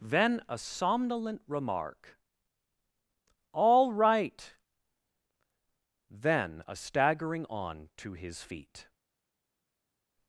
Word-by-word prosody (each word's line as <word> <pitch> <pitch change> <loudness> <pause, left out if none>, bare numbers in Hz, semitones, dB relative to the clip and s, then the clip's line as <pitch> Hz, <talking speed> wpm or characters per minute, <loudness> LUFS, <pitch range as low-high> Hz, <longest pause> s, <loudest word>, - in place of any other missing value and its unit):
Then 225 - +2
a - - -6
somnolent 230 +2 -3
remark 145 -3 -7 1.4
"All 245 +3 +6
right!" 220 -1 +1 1.5
Then 105 - -1
a - - -12
staggering 160 +1 0
on 85 -8 -10
to 105 - -12
his 85 -1 -13
feet. - - -16
160 Hz, 75 wpm, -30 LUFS, -, 1.5 s, All